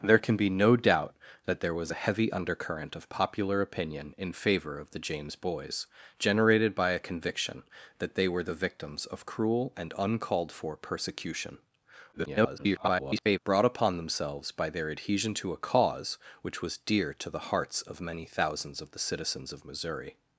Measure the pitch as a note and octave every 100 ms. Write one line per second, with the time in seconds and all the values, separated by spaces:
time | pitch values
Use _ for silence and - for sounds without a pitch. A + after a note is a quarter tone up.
0 | G2+ A2 - G#2+ G2+ F#2+ G#2+ A#2+ A2 E2
1 | D2 _ - - - F#2 F2 E2+ D#2+ D#2+
2 | - G#2 A2 F#2+ F2 - - D#2+ D2+ E2
3 | - - F#2+ - G2 G2+ G2 - D#2+ D2
4 | D2 - F#2 - G#2+ F#2+ D#2 D2 D2+ D#2
5 | - D2+ D2 - F#2 D#2 C2+ - - -
6 | - _ G#2 G#2 A2+ A2 A2 F#2+ F2+ F2+
7 | - E2+ E2 - - - - - - _
8 | E2+ - F#2+ F2 E2+ D#2+ F2+ - D2+ C#2+
9 | - - - - A2 A#2 C3+ - E2 -
10 | G2+ A2+ - F#2 E2 - D#2+ D2+ - F2
11 | - - E2+ D#2 - - _ _ _ -
12 | - - - - A2 - G2+ F#2 F#2 F2+
13 | C#2 - A2 G2 - G2 A#2+ - G#2+ F2
14 | E2 - D2+ C#2+ - - D#2+ E2+ D#2 D2
15 | - G2+ A2 G#2 F#2+ D#2+ - B2+ F2+ C2
16 | - - - - F#2 - F2 - - G#2+
17 | D#2 - - D#2+ - F#2+ - - - F2
18 | E2+ E2 D#2+ - D#2 D2+ D2 C#2+ D2+ -
19 | - D#2+ D#2+ - - C#2+ - C#2 E2 C#2+
20 | B1+ - _